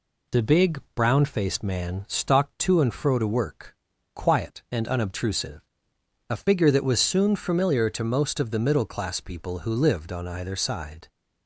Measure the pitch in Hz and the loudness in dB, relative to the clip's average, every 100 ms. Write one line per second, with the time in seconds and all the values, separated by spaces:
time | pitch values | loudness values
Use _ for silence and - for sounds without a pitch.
0 | _ _ _ 120 110 160 185 143 - - | _ _ _ -2 4 4 4 0 -8 0
1 | 117 139 143 - 98 - 98 92 90 92 | 4 4 2 0 -2 -2 -4 -2 -2 -6
2 | 98 - - 135 143 _ - 175 127 - | -6 -8 2 2 2 _ 2 4 2 0
3 | 143 127 107 117 95 _ - _ _ _ | 0 2 0 0 -2 _ -20 _ _ _
4 | _ - - 147 82 - _ 120 110 127 | _ -2 2 2 -2 -14 _ -4 -2 -2
5 | 107 - 113 95 73 76 _ _ _ _ | -2 -2 -4 -2 -6 -12 _ _ _ _
6 | _ _ _ 117 - 190 156 135 135 120 | _ _ _ -4 0 4 4 4 2 0
7 | - 185 202 208 - 175 190 131 110 - | 2 2 2 0 0 0 2 2 0 -2
8 | 113 131 147 - 120 110 120 147 117 - | -2 0 -2 -2 -2 0 2 2 0 -4
9 | 92 - - 85 90 90 113 113 156 90 | -6 -6 -8 -10 -6 -6 -2 2 2 0
10 | 80 90 90 87 90 95 - 101 76 80 | -4 -8 -6 -6 -6 -4 -4 -6 -8 -12
11 | - _ _ _ | -20 _ _ _